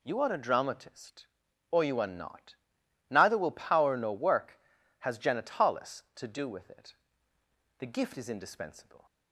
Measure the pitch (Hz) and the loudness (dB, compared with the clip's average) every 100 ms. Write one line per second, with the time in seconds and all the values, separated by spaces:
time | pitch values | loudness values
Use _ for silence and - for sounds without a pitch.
0 | 120 214 285 170 117 127 135 117 - - | -4 -2 0 -2 2 2 2 -4 -12 -20
1 | - - - _ _ _ _ 170 151 123 | -20 -20 -20 _ _ _ _ 0 2 0
2 | 101 90 80 - - - _ _ _ _ | -2 -4 -12 -14 -20 -20 _ _ _ _
3 | _ 139 190 220 165 - - 165 143 127 | _ 6 6 6 0 -2 0 4 4 2
4 | 110 101 170 127 - - _ _ _ _ | -4 -2 2 2 0 -20 _ _ _ _
5 | 131 113 147 120 - - 202 90 - - | -6 -2 -2 -2 -6 2 2 2 -10 -18
6 | _ - 120 110 139 92 - - - _ | _ -14 -10 -8 -8 -8 -14 -20 -20 _
7 | _ _ _ _ _ _ _ _ 127 120 | _ _ _ _ _ _ _ _ -8 -4
8 | 254 - 120 104 90 - 78 - - - | -6 -6 -8 -8 -10 -12 -12 -12 -20 -20
9 | _ _ _ | _ _ _